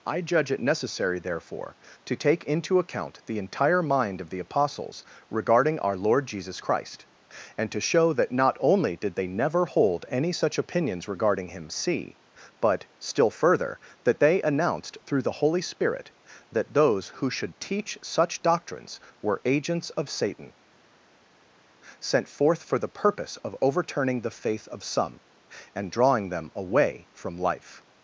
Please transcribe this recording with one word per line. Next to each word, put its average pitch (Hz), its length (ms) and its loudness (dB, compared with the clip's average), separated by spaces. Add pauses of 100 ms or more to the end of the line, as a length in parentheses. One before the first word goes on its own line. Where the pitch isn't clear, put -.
I 151 160 -4
judge 156 300 2
it 131 80 0
necessary 107 600 0
therefore - 580 -8 (280)
to 127 100 -2
take 156 300 2
into 165 340 2
account 90 480 -6
the 110 100 -4
entire 143 460 2
mind 127 360 0
of 82 120 -10
the 92 80 -6
apostles - 640 -4 (260)
regarding 117 500 4
our 98 160 0
Lord 110 300 2
Jesus 92 340 -8
Christ, - 480 -4 (520)
and 110 160 -2
to 107 80 -2
show 165 320 4
that 120 180 2
not 131 300 2
only 135 340 4
did 92 200 -4
they 95 120 -2
never 147 380 0
hold 101 420 2
any 143 240 -2
such 160 300 0
opinions 120 480 -2
regarding 98 400 0
Him; 85 240 -12
see 107 480 -4 (400)
but, 101 260 2 (140)
still 117 320 2
further, 117 480 2 (240)
that 120 180 2
they 160 220 6
announced 143 640 0
through 139 160 0
the 113 100 0
Holy 160 300 0
Spirit, - 500 -4 (400)
that 110 220 -2
those 120 340 4
who - 220 -2
should - 280 -6
teach - 460 -6
such - 380 0
doctrines - 580 -2 (220)
were 104 240 0
agents 147 440 0
of 156 200 -6
Satan, - 440 -4 (1500)
sent - 260 0
forth 165 360 2
for - 160 -2
the 131 100 -2
purpose - 560 -2
of 104 160 -6
overturning 135 640 0
the 113 80 -2
faith - 380 -4
of 110 140 -12
some, 80 380 -4 (540)
and 98 180 -6
drawing 117 380 2
them 82 240 -6
away 101 580 0
from 87 240 -10
life. 87 480 -4 (180)